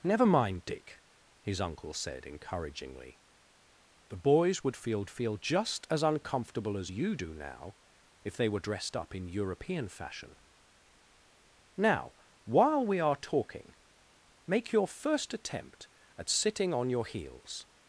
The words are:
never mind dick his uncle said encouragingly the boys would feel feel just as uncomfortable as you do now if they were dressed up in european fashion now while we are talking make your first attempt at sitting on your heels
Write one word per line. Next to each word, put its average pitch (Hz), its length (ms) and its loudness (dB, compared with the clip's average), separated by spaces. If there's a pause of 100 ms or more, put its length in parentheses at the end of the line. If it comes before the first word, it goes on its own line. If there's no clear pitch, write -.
never 214 220 6
mind 117 400 6
dick - 360 -10 (420)
his 101 180 0
uncle 80 320 -4
said 65 320 -6
encouragingly 69 920 -10 (880)
the 101 80 -12
boys 160 460 4
would 131 120 0
feel 104 340 -2
feel 110 280 -4
just - 540 -2
as 151 120 2
uncomfortable 123 760 -2
as 92 120 -6
you 139 280 -2
do 82 180 -8
now 73 420 -12 (480)
if - 120 -6
they 117 120 2
were 104 120 0
dressed 101 360 -6
up 85 200 -6
in 92 120 -8
european 101 600 -4
fashion - 480 -12 (1400)
now 160 380 2 (300)
while 247 420 6
we 196 140 2
are 151 160 4
talking - 580 -4 (720)
make 220 260 0
your 208 160 4
first - 460 -2
attempt - 540 -10 (280)
at - 140 -8
sitting 190 440 2
on 123 180 0
your 120 160 0
heels 67 580 -10 (240)